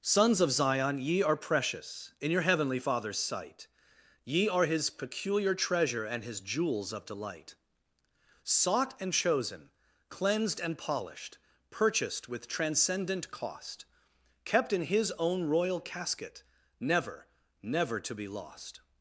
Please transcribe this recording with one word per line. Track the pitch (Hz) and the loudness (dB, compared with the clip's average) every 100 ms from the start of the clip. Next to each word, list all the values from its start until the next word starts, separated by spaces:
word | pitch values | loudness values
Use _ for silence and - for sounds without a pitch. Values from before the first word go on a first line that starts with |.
"Sons | - 202 226 220 | 4 6 8 6
of | 165 | 6
Zion, | 127 135 135 135 139 | 4 4 4 0 0
ye | 135 185 | 0 2
are | 156 151 | 2 0
precious | - 151 - 85 - - - _ | 2 0 0 -4 -10 -12 -14 _
In | 147 | -2
your | 180 | 2
heavenly | 165 170 139 127 | 2 2 2 0
Father's | 143 120 107 - | 0 -2 -2 -4
sight; | - 98 80 - - _ _ _ _ _ | -4 -4 -8 -16 -20 _ _ _ _ _
Ye | - 160 208 | -2 2 2
are | 180 160 | 2 2
His | 160 147 | 2 0
peculiar | - 131 - 190 202 196 | -4 -10 -6 -2 0 0
treasure, | 185 - 180 151 117 | 0 0 2 2 0
And | 107 120 | -4 -6
His | 110 101 | -6 -10
jewels | 98 123 170 110 92 | -6 -2 0 -2 -4
of | 104 - | -8 -10
delight | 101 104 85 - - _ _ _ _ _ _ _ _ | -8 -8 -10 -18 -20 _ _ _ _ _ _ _ _
"Sought | - - 180 220 262 - | 0 2 4 4 2 -2
and | 190 | -2
chosen, | 165 175 143 113 90 73 _ _ _ _ | 0 4 2 0 -8 -16 _ _ _ _
cleansed | - 190 214 220 160 | -2 0 2 0 0
and | 170 160 | -4 -4
polished, | - 139 90 - - - _ _ _ | -2 -2 -2 -10 -16 -16 _ _ _
Purchased | - 214 - 113 - - | 2 2 2 -2 -6 -6
with | 120 - | -8 -6
transcendent | - 156 151 - 185 185 190 - | -2 0 2 2 0 -2 -4 -6
cost, | - 110 73 - - - _ _ _ _ _ | -6 -8 -8 -14 -14 -18 _ _ _ _ _
Kept | - 220 226 | 2 2 2
in | 190 | -2
His | 147 208 196 | 2 2 2
own | - 170 185 | 0 0 2
royal | 160 160 180 175 | 2 2 2 -2
casket, | - 180 175 - 90 - _ _ _ _ | -4 -8 -4 -6 -8 -14 _ _ _ _
Never, | 131 175 117 76 - _ _ _ | 0 0 0 -12 -18 _ _ _
never | 104 156 156 113 | -4 -2 0 -2
to | - | -4
be | 107 101 | -8 -6
lost." | 101 78 - - - _ _ | -8 -10 -14 -16 -16 _ _